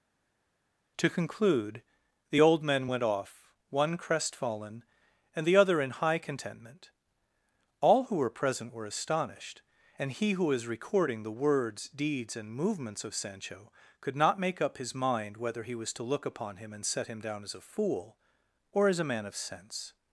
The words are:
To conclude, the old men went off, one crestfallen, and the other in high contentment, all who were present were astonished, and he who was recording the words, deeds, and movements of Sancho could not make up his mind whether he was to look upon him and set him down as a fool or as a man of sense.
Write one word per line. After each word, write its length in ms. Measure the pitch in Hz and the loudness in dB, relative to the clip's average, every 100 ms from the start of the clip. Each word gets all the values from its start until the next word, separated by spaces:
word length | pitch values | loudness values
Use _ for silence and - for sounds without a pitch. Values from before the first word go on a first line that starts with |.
| _ _ _ _ _ _ _ _ _ - | _ _ _ _ _ _ _ _ _ 0
To 120 | 165 | 0
conclude, 720 | - 160 - 208 135 104 113 _ _ _ _ _ | 2 -4 0 2 2 0 -10 _ _ _ _ _
the 100 | 147 | 8
old 240 | 156 165 | 8 8
men 240 | 151 135 127 | 2 0 0
went 180 | 123 | 0
off, 500 | 117 101 98 - _ _ _ | 2 0 -4 -16 _ _ _
one 260 | 139 151 170 | 0 2 0
crestfallen, 880 | - 160 - - 123 107 104 113 _ _ _ _ _ | -2 -2 -2 -4 -6 -4 -8 -14 _ _ _ _ _
and 120 | - 160 | -2 6
the 100 | 190 | 8
other 240 | 190 165 | 8 4
in 100 | 135 | 2
high 280 | - 160 165 | 0 0 0
contentment, 720 | - 139 107 113 113 147 - _ _ _ _ _ _ _ _ _ | -2 -8 -10 -12 -18 -20 -20 _ _ _ _ _ _ _ _ _
all 240 | 151 233 | 6 6
who 120 | 254 185 | 4 0
were 140 | 120 | 0
present 440 | - 139 123 117 | 0 -2 -2 -8
were 100 | 117 | -10
astonished, 800 | 104 - - 160 127 98 - - _ _ _ - | -8 -8 -2 -2 -2 -8 -16 -18 _ _ _ -8
and 120 | 139 | -6
he 200 | 123 214 | -2 -2
who 140 | 185 | 2
was 200 | 165 131 | 2 0
recording 560 | 117 113 - 202 151 113 | -2 -8 0 2 2 -2
the 100 | 107 | -6
words, 580 | 110 147 139 117 104 - | 0 2 2 0 -6 -14
deeds, 460 | 135 147 139 117 | -4 -2 -2 -4
and 200 | 117 107 | -8 -8
movements 480 | 117 185 196 117 104 | -2 -2 -2 -6 -8
of 100 | 110 | -8
Sancho 580 | - 104 98 - 95 104 _ - _ | -8 -8 -10 -14 -14 -18 _ -20 _
could 140 | - | -8
not 240 | 131 156 190 | 2 4 4
make 220 | 185 180 | -2 0
up 160 | 147 - | -2 -2
his 180 | 120 | -10
mind 420 | 131 131 117 104 107 | -2 0 0 -4 -6
whether 240 | 117 117 | -6 -6
he 120 | 110 | -8
was 180 | 117 110 | -6 -8
to 100 | - | -8
look 220 | 120 143 | -4 -2
upon 320 | 135 - 107 95 | -4 -6 -10 -8
him 160 | 110 | -14
and 120 | 104 | -8
set 220 | 101 - 120 | -4 -4 -4
him 140 | 110 | -6
down 220 | 110 104 | -8 -8
as 100 | 101 | -10
a 80 | 95 | -14
fool 560 | - - 208 107 107 _ _ _ _ _ _ | -8 -2 0 0 -4 _ _ _ _ _ _
or 160 | 202 202 | 2 4
as 120 | 175 | 4
a 100 | 151 | 0
man 180 | 113 101 | -2 -4
of 80 | |
sense. 580 | - - 95 98 - - _ _ | -8 -10 -12 -12 -14 -14 _ _